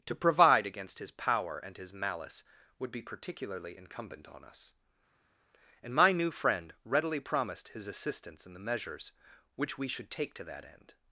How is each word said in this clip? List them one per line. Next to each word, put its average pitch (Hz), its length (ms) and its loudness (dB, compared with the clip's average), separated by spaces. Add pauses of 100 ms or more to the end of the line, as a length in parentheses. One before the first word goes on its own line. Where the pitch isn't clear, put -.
To - 80 -2
provide 151 500 8
against 98 340 -8
his 98 120 -8
power 92 480 0
and 92 180 -12
his 92 160 -10
malice 95 500 -6 (360)
would 127 120 -4
be 123 100 -6
particularly 98 800 -8
incumbent 92 520 -12
on - 160 -16
us, - 300 -18 (1080)
and 120 100 -8
my 180 200 8
new 170 180 2
friend 90 420 0 (120)
readily 151 340 2
promised 127 500 -2
his 107 160 -8
assistance 98 600 -6
in 92 80 -14
the 90 60 -12
measures 104 520 -4 (440)
which 135 220 -2
we 135 100 -4
should - 220 -8
take - 240 -4
to - 120 -12
that 73 180 -10
end. - 300 -20 (180)